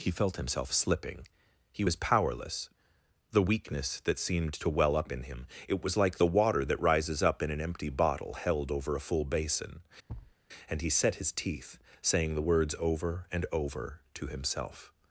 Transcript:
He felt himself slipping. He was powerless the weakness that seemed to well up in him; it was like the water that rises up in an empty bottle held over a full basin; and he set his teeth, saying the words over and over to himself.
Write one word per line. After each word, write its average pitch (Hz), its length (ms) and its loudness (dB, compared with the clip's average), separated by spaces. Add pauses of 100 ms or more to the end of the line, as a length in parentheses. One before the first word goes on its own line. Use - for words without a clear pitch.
He 95 100 0
felt 95 260 0
himself 65 360 -4
slipping. 67 540 -2 (440)
He 101 140 -2
was 87 140 2
powerless 76 720 0 (640)
the 101 220 6
weakness - 480 -4
that - 180 0
seemed 82 360 -2
to - 160 0
well 76 260 4
up 76 160 -2
in 65 120 -6
him; 64 220 -10 (200)
it 92 160 -2
was 90 160 0
like 98 200 2
the 85 120 6
water 95 340 4
that 71 160 0
rises 80 440 2
up 82 180 2
in 76 80 0
an 76 140 -4
empty 80 260 -4
bottle 69 460 0
held 71 360 0
over 73 240 0
a 71 60 -4
full 78 240 0
basin; 78 560 -2 (880)
and - 120 -2
he 80 80 0
set - 260 2
his - 160 -4
teeth, - 480 -6 (200)
saying 80 360 2
the 76 100 0
words 82 320 4
over 82 540 0
and 87 180 0
over 73 520 -4 (120)
to - 140 -6
himself. - 640 -6 (180)